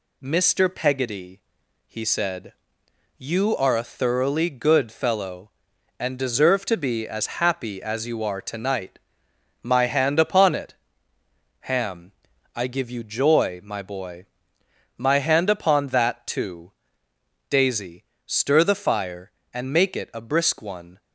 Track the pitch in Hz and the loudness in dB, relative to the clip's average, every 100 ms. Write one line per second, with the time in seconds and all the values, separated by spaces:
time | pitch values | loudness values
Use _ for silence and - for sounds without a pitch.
0 | _ _ 131 165 180 - 185 - 151 135 | _ _ -2 0 0 2 0 2 2 2
1 | 117 101 90 95 _ _ _ _ _ 117 | -2 -4 -10 -18 _ _ _ _ _ -8
2 | 110 - 98 92 101 _ _ _ _ _ | -4 -2 -2 -4 -10 _ _ _ _ _
3 | _ _ 127 180 202 214 135 117 117 - | _ _ -2 0 2 2 2 2 -2 -2
4 | 123 127 135 151 170 131 151 156 117 - | 0 2 0 0 -2 0 4 4 2 -4
5 | 127 110 95 90 - _ _ _ _ _ | -2 -2 -4 -8 -14 _ _ _ _ _
6 | 127 127 131 117 156 196 - 220 139 113 | -6 -2 -2 4 4 4 0 -2 0 -2
7 | 110 110 - - 175 165 113 95 110 110 | -4 -6 -6 0 0 0 -6 -6 -6 -6
8 | 117 113 110 98 - 113 123 127 95 - | -4 -4 -4 -4 -8 -6 -4 -4 -6 -18
9 | _ _ _ _ _ _ 123 127 123 135 | _ _ _ _ _ _ 0 2 2 2
10 | 135 147 160 185 190 123 82 _ _ _ | 2 2 2 4 4 2 -8 _ _ _
11 | _ _ _ _ _ _ - 131 107 90 | _ _ _ _ _ _ -4 -2 -2 -6
12 | 87 _ _ _ _ 120 131 131 120 123 | -14 _ _ _ _ -6 -4 -2 -4 -6
13 | 107 110 143 156 101 90 101 101 95 98 | -6 0 4 4 2 -4 -8 -10 -8 -8
14 | 90 87 98 _ _ _ _ _ _ - | -8 -10 -18 _ _ _ _ _ _ -2
15 | 131 143 139 160 185 208 165 147 143 123 | 2 2 4 2 4 0 2 2 2 2
16 | 120 - - - 104 85 87 _ _ _ | 2 -2 -8 -4 -4 -6 -14 _ _ _
17 | _ _ _ _ _ 139 131 107 95 85 | _ _ _ _ _ 2 2 0 -8 -14
18 | _ _ - - - 147 170 196 - 110 | _ _ -6 -4 4 4 4 2 0 0
19 | 92 87 92 _ _ 123 131 156 196 110 | -2 -8 -14 _ _ -8 0 0 0 -2
20 | 95 117 113 156 165 - 107 92 87 92 | -8 -10 -2 0 0 -4 -8 -10 -12 -20
21 | _ | _